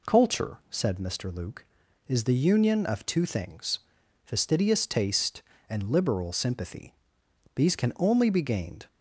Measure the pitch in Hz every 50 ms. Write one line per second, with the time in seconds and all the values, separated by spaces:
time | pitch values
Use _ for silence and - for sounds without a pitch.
0 | _ - - 226 254 233 - - - - - - _ _ - - - 107 92 95
1 | 92 90 - - - 95 85 87 85 95 - - _ _ _ _ _ _ _ _
2 | _ - 131 120 107 131 123 123 139 175 208 214 214 214 220 220 196 117 110 -
3 | - - - 165 175 - - 104 90 - 80 - - - - - _ _ _ _
4 | _ _ _ _ _ - 131 - - - 160 160 202 208 220 208 - - - 123
5 | 101 98 101 - - - _ - _ _ _ _ _ _ 110 107 98 101 127 180
6 | 190 151 107 92 90 85 87 - - 123 120 - 90 - - - - - _ _
7 | _ _ _ _ _ _ _ _ _ _ _ - 139 180 - - - 120 - -
8 | 170 196 233 247 240 226 190 185 151 131 113 95 82 85 92 - - _ _ _